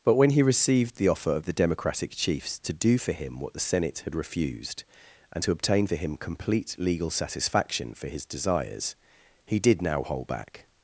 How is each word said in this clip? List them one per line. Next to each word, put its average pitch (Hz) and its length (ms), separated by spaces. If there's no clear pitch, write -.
But 117 120
when 139 160
he 143 100
received 127 540
the 95 120
offer 82 240
of 78 140
the 87 80
Democratic 82 580
chiefs - 480
to - 140
do 117 240
for - 140
him 65 280
what 69 140
the - 60
Senate 85 400
had - 160
refused, 71 680
and - 120
to - 100
obtain 101 360
for 87 120
him 76 200
complete - 640
legal 85 320
satisfaction - 840
for - 140
his - 180
desires, 71 680
he 110 140
did 98 220
now 76 220
hold 65 260
back. - 400